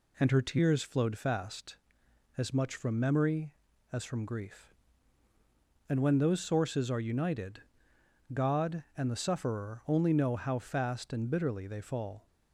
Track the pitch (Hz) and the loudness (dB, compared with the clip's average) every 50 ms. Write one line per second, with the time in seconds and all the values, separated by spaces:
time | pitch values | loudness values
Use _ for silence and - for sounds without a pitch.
0 | _ _ _ - 139 127 131 135 127 - - - 170 165 156 135 - - - 131 | _ _ _ 2 2 4 4 4 2 2 0 2 4 4 4 2 0 -2 0 0
1 | 117 113 107 - - 139 120 98 92 104 - - - - - _ _ _ _ _ | 2 2 0 -2 -2 -2 -2 -2 -4 -10 -12 -14 -16 -18 -20 _ _ _ _ _
2 | _ _ _ _ _ _ _ - 127 - 131 135 135 - - - - 120 113 113 | _ _ _ _ _ _ _ -6 -4 -2 0 -2 -2 -2 -6 -6 -4 -2 0 2
3 | 123 135 143 151 151 156 156 156 156 147 _ _ _ _ _ _ _ _ - 123 | 2 2 4 4 2 2 0 -2 -4 -8 _ _ _ _ _ _ _ _ -8 -8
4 | - - - 117 107 101 120 113 101 98 - - - _ _ _ _ _ _ _ | -6 -4 -6 -6 -4 -4 -6 -8 -8 -10 -14 -20 -20 _ _ _ _ _ _ _
5 | _ _ _ _ _ _ _ _ _ _ _ _ _ _ _ _ _ - 147 135 | _ _ _ _ _ _ _ _ _ _ _ _ _ _ _ _ _ -2 0 2
6 | 131 143 143 139 143 160 180 175 - - 170 160 165 - - 143 127 120 123 117 | 4 4 4 6 6 4 2 2 0 0 2 2 2 2 0 -2 -2 0 -2 -2
7 | 113 113 117 127 156 180 160 113 95 98 107 - - _ _ _ _ _ _ _ | -2 -2 -2 -2 -2 -2 -2 -4 -6 -10 -12 -16 -20 _ _ _ _ _ _ _
8 | _ _ _ _ _ _ 127 135 131 135 143 151 160 165 165 165 - _ _ - | _ _ _ _ _ _ -4 0 0 2 2 2 0 -2 -4 -6 -10 _ _ -2
9 | 135 123 117 - - 185 180 156 - 131 113 104 101 104 113 117 _ - 151 160 | -2 -2 -2 -2 -2 -2 -2 0 0 -2 -2 -2 -4 -8 -10 -10 _ 2 2 4
10 | 170 170 156 147 139 127 120 104 - 135 131 123 - - - 139 127 123 123 117 | 4 6 6 6 4 2 0 -2 -2 -2 -2 -4 -4 -4 -2 -2 -2 -2 -4 -6
11 | - _ - 117 113 120 143 170 170 143 107 98 95 98 107 107 - - 135 120 | -8 _ -4 -2 -2 -2 -2 0 0 -2 -2 -4 -8 -8 -8 -10 -6 -6 -4 -4
12 | 110 98 101 107 _ _ _ _ _ _ | -4 -6 -10 -14 _ _ _ _ _ _